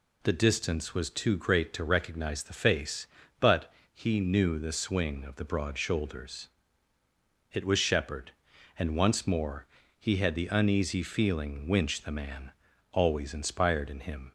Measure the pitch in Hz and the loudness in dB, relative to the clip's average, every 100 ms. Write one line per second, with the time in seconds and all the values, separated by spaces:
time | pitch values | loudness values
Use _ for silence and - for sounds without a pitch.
0 | _ _ - 82 113 107 - 82 - 92 | _ _ -2 4 4 4 -2 -2 -2 -4
1 | 80 - - 92 - 90 80 - 80 90 | -4 -2 -2 0 4 2 2 -6 2 0
2 | - 80 78 76 - - 117 76 73 - | 0 -6 -4 -6 -8 2 2 2 -2 -10
3 | - - - _ 120 85 - _ _ - | -12 -20 -20 _ 4 4 0 _ _ -6
4 | 117 107 92 101 92 80 80 - - 92 | -2 0 2 4 4 2 -4 -6 -2 0
5 | 80 69 69 67 76 82 73 71 - 82 | 0 -4 -10 -10 -4 -4 -4 -6 -2 -2
6 | 73 64 64 - - _ _ _ _ _ | -2 -8 -12 -16 -16 _ _ _ _ _
7 | _ _ _ _ _ 98 92 98 - 87 | _ _ _ _ _ -4 0 0 4 2
8 | - 69 - _ _ - - - 85 78 | 0 -12 -12 _ _ -20 -20 -4 -2 4
9 | 98 110 - 85 76 71 - _ _ _ | 4 2 0 0 -2 -8 -16 _ _ _
10 | - 98 95 82 87 104 104 101 92 92 | -2 0 0 0 0 2 4 2 0 -2
11 | 85 - 104 82 73 71 71 98 78 - | -2 0 0 0 -4 -6 0 0 2 -4
12 | - 73 69 69 67 _ _ _ _ 92 | -6 -8 -8 -10 -14 _ _ _ _ 2
13 | 85 76 71 76 73 - 90 78 76 69 | 4 2 -4 -6 -8 0 2 2 -4 -8
14 | - 71 67 | -10 -10 -10